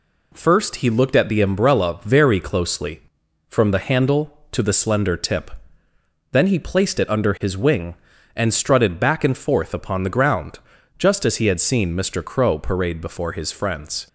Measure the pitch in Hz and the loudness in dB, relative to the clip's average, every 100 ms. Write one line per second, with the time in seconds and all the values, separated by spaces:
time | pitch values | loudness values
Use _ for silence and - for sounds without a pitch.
0 | _ _ _ - - 190 - - 123 110 | _ _ _ -4 2 2 0 -2 0 2
1 | 135 127 98 107 98 98 127 127 87 82 | 2 2 2 2 2 2 2 2 0 -4
2 | 101 135 147 98 - 92 87 - 78 80 | 2 4 4 2 0 -2 -2 -4 -8 -10
3 | _ _ _ _ _ - 104 95 - 127 | _ _ _ _ _ 0 2 2 0 0
4 | 131 143 151 - - - 104 98 110 104 | 2 0 -2 -12 -6 -2 0 0 0 0
5 | 95 85 - 95 - - - - _ _ | 0 -2 -2 -4 -6 -16 -16 -20 _ _
6 | _ _ _ 127 190 180 - 185 196 - | _ _ _ 2 4 2 0 0 0 -2
7 | 92 107 104 98 101 92 135 117 85 - | -2 0 0 0 -4 0 0 0 -4 -12
8 | _ _ _ - 113 - - 131 107 87 | _ _ _ -2 0 0 2 4 4 2
9 | 123 156 143 127 - 123 - 92 - 95 | -2 0 -2 -2 0 0 0 -8 -4 -4
10 | 92 113 143 98 78 - _ _ _ _ | -2 0 0 0 -6 -16 _ _ _ _
11 | 185 202 123 - 110 87 - 127 90 87 | 0 2 -2 0 0 0 -2 0 0 -2
12 | 92 90 - - 120 76 - 92 90 82 | -4 -6 -6 0 0 0 -2 -2 -2 -4
13 | 80 - 85 82 76 - 101 78 76 - | -10 -6 -6 -6 -8 -6 -6 -6 -8 -12
14 | - | -10